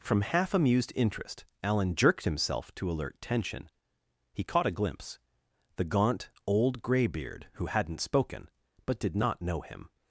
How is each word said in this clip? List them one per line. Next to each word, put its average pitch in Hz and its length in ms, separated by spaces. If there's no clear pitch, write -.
From 104 200
half 180 340
amused 127 400
interest - 500
Alan 98 300
jerked 139 320
himself 71 500
to 92 140
alert 78 320
tension. - 480
He 98 100
caught 170 220
a 101 60
glimpse - 480
the 95 100
gaunt, 101 460
old 120 340
graybeard 110 720
who 85 140
hadn't 80 340
spoken, - 480
but 127 120
did 87 160
not 107 280
know 85 180
him. - 300